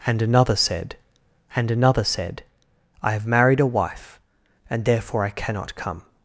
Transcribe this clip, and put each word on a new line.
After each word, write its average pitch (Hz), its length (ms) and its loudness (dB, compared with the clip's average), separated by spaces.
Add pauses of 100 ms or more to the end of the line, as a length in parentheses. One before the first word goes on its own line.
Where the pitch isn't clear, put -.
And 113 160 0
another 117 340 4
said 85 400 -4 (600)
and 117 160 -2
another 120 320 4
said:" - 380 -6 (600)
I 107 80 0
have 107 140 -4
married 123 340 4
a 143 60 4
wife, - 540 -4 (500)
and 113 140 -4
therefore 113 400 0
I 98 60 -2
cannot - 460 -6
come." 92 260 -8 (220)